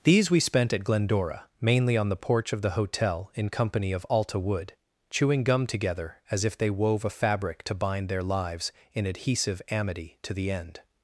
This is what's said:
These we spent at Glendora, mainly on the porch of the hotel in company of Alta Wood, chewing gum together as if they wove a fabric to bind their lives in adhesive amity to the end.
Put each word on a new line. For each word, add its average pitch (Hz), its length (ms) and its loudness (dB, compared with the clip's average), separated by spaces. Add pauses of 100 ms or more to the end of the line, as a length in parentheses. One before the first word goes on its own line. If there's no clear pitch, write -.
These 180 280 6
we 175 80 6
spent 123 340 2
at 98 100 -2
Glendora, 101 600 0 (140)
mainly 123 360 4
on 104 140 2
the 98 60 0
porch - 380 0
of 104 100 -4
the 104 80 2
hotel 98 640 -2
in 107 140 -2
company 101 420 -2
of 90 180 -4
Alta 110 300 0
Wood, 95 340 -2 (380)
chewing 143 320 2
gum 127 240 2
together 90 500 -4 (140)
as 101 120 0
if 110 140 0
they 107 140 0
wove 107 340 0
a 104 40 0
fabric 101 560 -2
to - 80 -4
bind 98 340 -2
their 92 160 -2
lives 92 480 -4 (220)
in 107 120 -2
adhesive 95 640 -2
amity 90 520 -4
to - 100 -10
the 95 180 -2
end. 85 300 -6 (240)